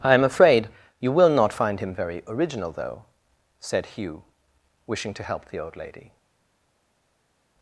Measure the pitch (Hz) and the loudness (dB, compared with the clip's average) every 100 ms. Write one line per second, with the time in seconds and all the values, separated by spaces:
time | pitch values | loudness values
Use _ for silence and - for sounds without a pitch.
0 | 131 127 135 - 175 120 107 - _ _ | 6 6 4 6 6 6 0 -16 _ _
1 | 123 151 175 143 107 - 110 101 95 90 | -2 4 4 4 2 0 -4 -2 -8 -6
2 | 87 87 - 113 165 127 85 76 62 60 | -8 -8 -10 -4 -4 -4 -8 -8 -10 -10
3 | - _ _ _ _ _ - 95 - - | -18 _ _ _ _ _ -4 -4 -4 -10
4 | 95 80 _ _ _ _ _ _ - 107 | -10 -12 _ _ _ _ _ _ -8 -8
5 | 110 101 104 87 - 90 78 78 80 - | -8 -10 -8 -10 -8 -10 -10 -12 -16 -16
6 | - _ _ _ _ _ _ _ _ _ | -20 _ _ _ _ _ _ _ _ _
7 | _ _ _ _ _ _ | _ _ _ _ _ _